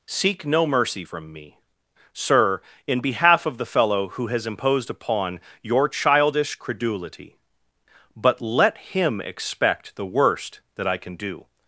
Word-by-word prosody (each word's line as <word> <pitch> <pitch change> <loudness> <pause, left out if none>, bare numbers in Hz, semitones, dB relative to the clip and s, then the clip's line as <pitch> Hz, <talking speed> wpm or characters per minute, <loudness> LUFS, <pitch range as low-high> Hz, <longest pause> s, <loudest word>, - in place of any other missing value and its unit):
Seek 190 -3 -1
no 160 +2 +2
mercy 120 - 0
from 80 -2 -12
me, 75 -2 -18 0.5
sir, 95 -1 +3 0.3
in 125 -2 0
behalf 165 +6 +5
of 135 -7 -4
the - - -4
fellow 100 -3 +1
who 120 +2 -6
has 115 -2 -3
imposed 130 +4 -1
upon 95 -6 -4 0.2
your 130 +6 +2
childish 145 0 +3
credulity, 105 -7 -7 0.8
but - - +2
let 120 - +3
him 165 - -2
expect - - -2
the 100 - -6
worst 95 - 0 0.2
that - - -4
I - - +1
can 90 -1 -13
do. 100 -7 -9
120 Hz, 145 wpm, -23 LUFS, 100-145 Hz, 0.8 s, behalf